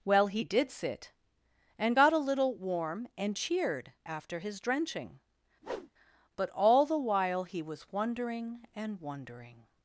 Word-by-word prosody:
Well, 200 Hz, 0 st, +6 dB
he 215 Hz, +3 st, -2 dB
did 275 Hz, -, +2 dB
sit, -, -, -7 dB, 0.7 s
and 225 Hz, +3 st, +2 dB
got 280 Hz, +4 st, +9 dB
a 320 Hz, -, +5 dB
little 275 Hz, -3 st, +1 dB
warm 185 Hz, +3 st, -4 dB
and 200 Hz, +2 st, -2 dB
cheered 295 Hz, -, -1 dB
after 160 Hz, +1 st, -7 dB
his 205 Hz, +1 st, -8 dB
drenching. 285 Hz, +8 st, -2 dB, 1.2 s
But 190 Hz, -1 st, -2 dB
all 235 Hz, +8 st, +7 dB
the 315 Hz, +1 st, 0 dB
while 190 Hz, -7 st, +1 dB
he 175 Hz, -2 st, -7 dB
was 155 Hz, +4 st, -11 dB
wondering 235 Hz, +2 st, -4 dB
and 210 Hz, -2 st, -6 dB
wondering. 120 Hz, -5 st, -12 dB
205 Hz, 140 wpm, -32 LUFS, 175-245 Hz, 1.2 s, got